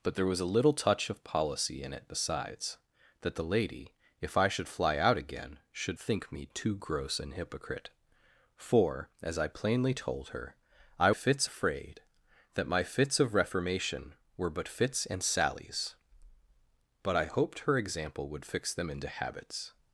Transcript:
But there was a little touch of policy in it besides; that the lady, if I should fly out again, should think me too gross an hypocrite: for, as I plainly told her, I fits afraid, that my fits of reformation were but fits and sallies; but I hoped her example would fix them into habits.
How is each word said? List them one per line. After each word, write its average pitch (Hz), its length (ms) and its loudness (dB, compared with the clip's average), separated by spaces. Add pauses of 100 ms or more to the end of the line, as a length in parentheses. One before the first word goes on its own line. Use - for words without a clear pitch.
But 90 120 -2
there 95 100 2
was 92 140 2
a 90 160 0
little 139 180 6
touch - 360 2
of - 140 -6
policy 73 600 -2
in 67 100 -6
it - 140 -12
besides; - 720 -4 (420)
that - 140 -2
the 82 80 -2
lady, 87 500 -2 (260)
if - 160 -6
I 98 120 8
should 95 200 0
fly 78 300 2
out 104 180 6
again, - 440 -8 (120)
should - 280 -4
think - 320 -2
me 69 220 -8
too 107 240 -2
gross 73 420 -4
an 73 120 -6
hypocrite: - 580 -8 (640)
for, 78 540 2 (140)
as 82 160 -4
I 78 100 0
plainly 127 460 0
told 67 340 -4
her, 62 280 -10 (420)
I 90 120 8
fits 135 380 2
afraid, 71 580 -4 (540)
that 85 120 0
my 90 140 2
fits 131 380 2
of 117 160 4
reformation 90 800 0 (220)
were 90 120 0
but 80 180 -4
fits - 380 0
and 92 160 -4
sallies; - 760 0 (1080)
but 95 120 0
I 80 100 4
hoped - 340 -2
her 143 180 0
example 76 520 -4
would 73 180 -10
fix - 260 -4
them 87 160 -4
into 71 180 -6
habits. - 680 -8 (180)